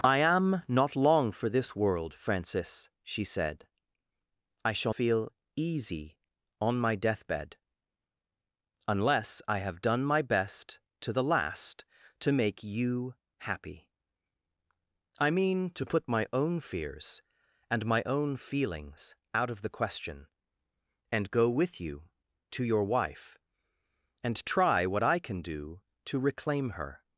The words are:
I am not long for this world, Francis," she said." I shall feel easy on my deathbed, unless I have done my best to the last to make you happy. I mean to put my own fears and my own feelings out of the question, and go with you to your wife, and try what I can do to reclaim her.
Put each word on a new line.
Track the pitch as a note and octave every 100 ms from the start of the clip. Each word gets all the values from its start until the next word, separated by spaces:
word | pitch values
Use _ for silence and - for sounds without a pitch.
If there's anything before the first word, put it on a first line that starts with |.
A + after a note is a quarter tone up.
I | B2+ C3+
am | D#3 F#3 F#3+ F#3 -
not | B2+ C#3
long | C3+ C#3 D#3+ A#2+
for | - A2+
this | A#2+ B2
world, | G2 G#2 F2 E2
Francis," | - - F#2+ E2+ F#2 E2+ - - _
she | - -
said." | G2+ - D#2 D2+ - _ _ _ _ _ _ _ _ _
I | A2+
shall | G#2 B2
feel | A2 A#2 A2+ A2 _ _
easy | - E3 D#3+ A#2 D#2+ D#2 _ _ _ _ _
on | A2 B2
my | A#2 G#2+
deathbed, | A2 A2+ - D#2 D2+ - _ _ _ _ _ _ _ _ _ _ _ _ -
unless | G2+ A2+ C3+ G#2+ - -
I | G2+
have | G2 F2+
done | A2+ A#2+
my | C#3 D3+
best | C3+ G2+ G2 - - - _ _
to | -
the | A2+
last | C3+ D#3+ D2+ - - - - _ - _
to | -
make | C#3 G#2+ -
you | G#2+ G#2+ B2 B2 B2+ B2+ _ _
happy. | - F#2+ - D#2+ _ _ _ _ _ _ _ _ _ _ _ _ _ -
I | D3
mean | F3 F#3+ F#3 F3+
to | -
put | - E3 -
my | A2+ G#2+
own | B2+ D#3 E3+
fears | - F#2 D2 C#2 - - _ _ _ _ _
and | A#2
my | G#2+ A2+ -
own | C#3 D3 C3+
feelings | - C#3 A#2+ D#2+ D2 D2 - - _
out | A2 B2
of | G#2+
the | G2+
question, | - A2 - - C#2+ C#2+ _ _ _ _ _ _ _ _
and | A2 G2
go | A#2 A#2
with | B2 F3 -
you | E2 C#2+ D#2+ _ _ _ _
to | -
your | B2 G#2+
wife, | G2+ B2 E2+ - - - _ _ _ _ _ _ _ _
and | B2 A2 -
try | - F3+ G2+ F#2
what | G2+
I | A#2 F3
can | - F#2+
do | E2+ D2+ D2 F2 _ _ -
to | C#3
reclaim | C3+ - - C#3+ C3
her. | F#2 C#2+ C2 _